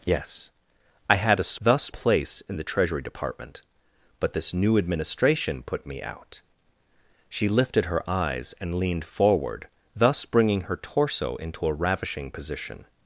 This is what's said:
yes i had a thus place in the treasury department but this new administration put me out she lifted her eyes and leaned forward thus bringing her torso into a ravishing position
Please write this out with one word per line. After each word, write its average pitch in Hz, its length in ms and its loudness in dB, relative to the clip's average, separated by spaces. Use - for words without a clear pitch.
yes - 460 -2
i 104 60 8
had 101 240 2
a - 220 -2
thus 120 280 4
place - 600 0
in 101 60 -4
the 78 80 -4
treasury 85 400 0
department - 600 -10
but - 120 0
this - 200 -2
new 101 240 4
administration 87 880 0
put - 220 -6
me 139 160 -10
out - 420 -14
she 107 200 0
lifted 110 380 2
her 85 220 -2
eyes 78 520 -2
and 87 180 -2
leaned 87 240 0
forward 73 640 2
thus 120 280 4
bringing 107 360 4
her 90 160 -4
torso 104 600 -2
into 82 300 -4
a 78 60 2
ravishing 76 580 -2
position 71 540 -8